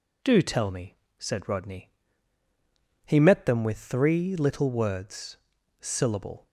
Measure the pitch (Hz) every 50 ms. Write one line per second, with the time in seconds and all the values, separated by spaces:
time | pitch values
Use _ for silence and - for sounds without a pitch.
0 | _ _ _ _ _ 269 247 190 - - - 123 107 98 92 92 87 90 _ _
1 | _ _ _ _ - - 123 101 92 - 104 95 87 101 95 90 - _ _ _
2 | _ _ _ _ _ _ _ _ _ _ _ _ _ _ _ _ _ _ _ _
3 | _ - 151 151 147 175 202 - - - 123 117 110 110 107 - - - - 123
4 | 135 156 165 170 175 190 190 165 147 143 - - 147 135 123 117 113 104 95 92
5 | 95 - - - - - - _ _ _ _ _ _ _ _ _ - - - -
6 | 143 120 107 98 - 87 85 - _ _